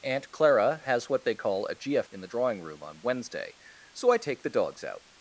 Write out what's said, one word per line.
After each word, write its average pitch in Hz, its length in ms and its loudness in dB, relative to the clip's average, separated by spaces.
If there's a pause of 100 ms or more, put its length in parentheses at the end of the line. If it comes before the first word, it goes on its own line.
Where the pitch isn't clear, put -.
Aunt 135 280 -4
Clara 143 540 4
has 123 240 0
what 135 160 0
they 113 100 2
call 101 320 -2
a 92 80 -4
G 143 200 -4
F 117 160 0
In 95 100 -14
the 92 60 -12
drawing 117 340 -2
room 78 200 -12
on 78 220 -16
Wednesday, 120 520 -4 (380)
so - 160 2
I 240 80 6
take 143 260 -4
the 151 60 -2
dogs 85 340 0
out. 52 200 -10 (180)